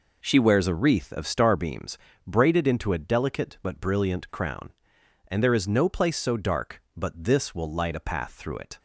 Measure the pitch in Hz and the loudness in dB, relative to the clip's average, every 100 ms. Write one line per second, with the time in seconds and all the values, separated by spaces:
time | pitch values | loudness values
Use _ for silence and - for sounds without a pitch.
0 | _ _ - 139 110 101 92 82 143 104 | _ _ 2 4 6 4 4 2 2 2
1 | - - 78 - 113 90 82 58 - - | -2 -8 -6 2 2 2 -2 -6 -12 -16
2 | - _ - 101 143 170 135 123 107 85 | -20 _ -2 4 4 4 2 0 0 -2
3 | 73 117 135 - 127 - 95 80 95 101 | 0 0 0 -4 -8 -6 -8 -4 -2 0
4 | 98 90 - - 82 50 87 _ _ _ | 0 -2 -6 -6 -6 -6 -14 _ _ _
5 | _ _ _ 98 123 117 92 110 180 - | _ _ _ 0 2 2 2 2 0 0
6 | 175 - - 117 95 78 - - _ - | -2 -2 -4 -2 -2 -2 -4 -16 _ -8
7 | 87 82 82 139 - 87 80 82 85 76 | -8 -6 0 0 0 -6 -4 -2 -4 -4
8 | - 80 60 - - 58 - - | -6 -6 -8 -10 -10 -10 -12 -18